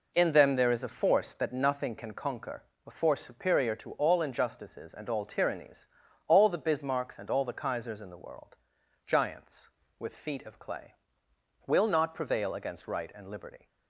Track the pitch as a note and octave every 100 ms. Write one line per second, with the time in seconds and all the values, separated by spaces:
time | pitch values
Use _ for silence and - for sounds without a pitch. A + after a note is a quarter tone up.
0 | _ E3+ E3+ D3 C#3 C3 B2 A#2+ A#2 -
1 | G3 A#2 - - A#2+ B2+ C#3 C#3+ C3 G#2+
2 | A2+ G2+ C#3+ B2 - - _ _ - -
3 | D#3+ C#3+ - - F#3 E3 A#2+ A2 A#2 -
4 | D3+ F3 D3+ B2 A#2+ - G2+ - E2 -
5 | G#2+ A2 G#2+ - E3 F#2+ D2+ - - _
6 | _ _ - E3+ G#3 F3 E3 D3 C#3 B2+
7 | B2+ - G#2 C3 B2+ A#2 C#3 B2 A#2 G#2+
8 | G2 F2 - B1+ - - _ _ _ _
9 | - D3+ A#2 D#2+ - - - _ _ _
10 | A2+ - - C3+ G#2+ - - D#2+ - _
11 | _ _ _ _ _ _ - D#3+ A3 E3
12 | D#3+ - C3 A#2+ G2+ F#2 F#2+ F2 - F#2
13 | E2+ G2+ G2 G#2 - - _ _